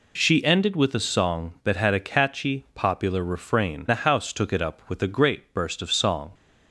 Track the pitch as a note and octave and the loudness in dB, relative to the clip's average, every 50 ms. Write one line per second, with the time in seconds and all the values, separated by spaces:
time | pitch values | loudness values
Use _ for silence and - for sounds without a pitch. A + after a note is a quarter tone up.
0 | _ _ _ - - - E3 - - D3 E3+ F#3+ F#3+ G#3 F#3+ D#3+ C#3 C3 - A2+ | _ _ _ -2 2 4 4 4 4 2 2 2 2 0 2 2 0 2 2 -2
1 | - - - G#2+ F#2 F2 E2+ E2 E2 E2 E2+ _ _ G#2 G2 F#2 A2 G#2 G2 G2 | -4 0 0 2 2 2 0 -4 -6 -10 -12 _ _ -2 0 2 2 2 2 0
2 | - - - C#3+ C#3 C#3 - - - C#3 C3+ C3+ - _ _ - - G2 F2+ - | -2 0 2 2 2 2 -2 -6 -4 -4 -4 -4 -8 _ _ 0 0 0 0 0
3 | - F#2+ F#2 F#2 F2 F2 F2 F2 - - - A2+ G#2 F2 D2+ D#2 E2 - A#2 - | -2 0 0 0 -2 -2 -4 -6 -2 0 0 2 2 0 -4 -6 -2 -2 -2 2
4 | - D#3 C#3+ A2+ - - - - G#2+ - G2 F2 E2+ D#2+ - - - - F#2+ - | 2 2 2 2 0 -6 -2 -2 -2 0 0 0 0 -2 -4 -8 -10 -10 -4 -2
5 | - F#2+ G2 A#2+ D3 C#3+ G2+ - _ _ _ F#2+ E2+ D#2+ - - F#2 E2+ - - | -2 -2 2 2 2 2 2 -2 _ _ _ -4 -4 -4 -6 -8 -6 -4 -2 0
6 | - G#2 F2 D2+ D2 G2 G2 _ _ _ _ _ _ _ | 0 0 0 -2 -6 -12 -16 _ _ _ _ _ _ _